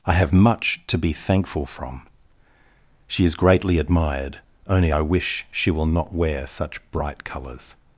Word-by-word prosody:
I 95 - +2
have 95 +3 +2
much 105 +5 +4
to - - +2
be 85 -2 -1
thankful 95 +4 -2
from. 65 0 -11 1.1
She - - 0
is 85 - +2
greatly 90 -1 +4
admired, 75 -4 -1 0.3
only 95 -4 +2
I 75 -1 +1
wish 90 +4 0
she - - +1
will 80 0 -1
not 80 +1 -1
wear 80 -5 -2
such - - -3
bright - - -6
colours. 60 -2 -9
85 Hz, 160 wpm, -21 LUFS, 75-90 Hz, 1.1 s, much